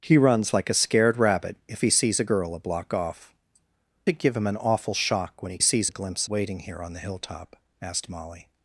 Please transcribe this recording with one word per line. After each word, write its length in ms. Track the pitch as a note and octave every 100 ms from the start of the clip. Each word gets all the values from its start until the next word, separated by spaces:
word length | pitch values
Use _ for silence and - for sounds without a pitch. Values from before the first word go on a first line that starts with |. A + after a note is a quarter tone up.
He 160 | - D#3
runs 360 | C3+ A#2 G#2+
like 160 | G2 -
a 40 |
scared 440 | - - A2+ A2+ A#2
rabbit 400 | A2 F#2 F2 - -
if 140 | A#2
he 80 | A#2
sees 300 | - A#2 G2+
a 60 |
girl 320 | A2+ G2+ E2+
a 40 | E2+
block 340 | F#2 E2+ F2
off." 400 | F#2+ E2+ - - _ _ _ _ _ _ _ -
"It 100 | D#3+
give 180 | C#3 A#2
him 100 | G#2
an 100 | G#2
awful 380 | A2+ A2+ -
shock 480 | G2+ - G#2 F2+ _
when 100 | F#2
he 60 | F2+
sees 300 | - A#2+
a 40 | G2+
glimpse 380 | - G2 F#2 -
waiting 320 | G#2 G2+ F#2
here 220 | - E2+
on 100 | E2+
the 80 | E2+
hilltop?" 560 | F#2 F#2 - D#2 - - _ _
asked 260 | F#2 F2 -
Molly. 420 | E2+ D#2+ E2+ - _